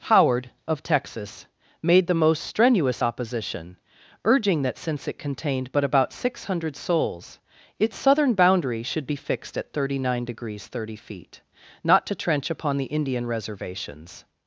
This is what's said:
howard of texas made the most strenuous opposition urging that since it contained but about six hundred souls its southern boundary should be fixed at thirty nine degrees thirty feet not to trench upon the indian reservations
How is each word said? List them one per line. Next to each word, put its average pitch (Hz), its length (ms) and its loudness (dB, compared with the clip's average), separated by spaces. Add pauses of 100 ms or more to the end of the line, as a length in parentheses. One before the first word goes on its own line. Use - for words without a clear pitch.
howard 135 440 4 (180)
of 156 140 -2
texas - 640 -4 (380)
made 175 240 6
the 180 80 2
most 160 260 4
strenuous 190 600 2
opposition 110 720 -4 (480)
urging 202 380 4
that 131 160 0
since 151 320 -4
it - 80 -8
contained 135 560 -4
but 143 100 2
about 135 300 2
six - 320 -6
hundred 160 320 -4
souls 117 640 -2 (400)
its 220 180 0
southern 269 380 4
boundary 170 500 2
should 139 240 -4
be 147 80 -2
fixed - 420 -4
at - 160 -6
thirty 139 300 -2
nine 123 200 0
degrees 110 440 -8
thirty 110 280 -8
feet - 460 -14 (400)
not 170 240 4
to 208 80 -4
trench 151 340 -2
upon 143 300 -2
the 135 80 -2
indian 135 400 -2
reservations 95 960 -8 (240)